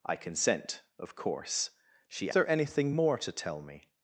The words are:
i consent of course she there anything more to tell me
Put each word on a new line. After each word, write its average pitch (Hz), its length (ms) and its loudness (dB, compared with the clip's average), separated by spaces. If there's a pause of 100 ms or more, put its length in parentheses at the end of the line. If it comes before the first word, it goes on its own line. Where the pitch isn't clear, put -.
i 82 100 2
consent - 680 0 (140)
of - 180 -12
course - 560 -2 (360)
she - 240 -4
there 185 180 4
anything 147 480 2
more 156 240 4
to - 140 -4
tell 76 300 -6
me 71 280 -16 (140)